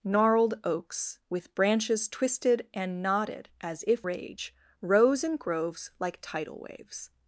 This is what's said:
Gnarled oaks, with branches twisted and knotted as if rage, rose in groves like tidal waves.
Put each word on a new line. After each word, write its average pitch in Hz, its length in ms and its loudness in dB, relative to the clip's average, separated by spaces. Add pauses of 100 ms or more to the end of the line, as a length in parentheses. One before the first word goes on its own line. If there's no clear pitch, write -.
Gnarled 220 600 4
oaks, - 560 -4 (100)
with 175 240 -6
branches 214 560 2
twisted 247 640 0
and 185 300 -4
knotted 196 460 -2 (120)
as 165 240 -8
if 233 220 2
rage, - 500 -8 (280)
rose 226 420 6
in 320 140 -2
groves 165 640 -4
like 180 200 -4
tidal - 380 -8
waves. - 520 -16 (160)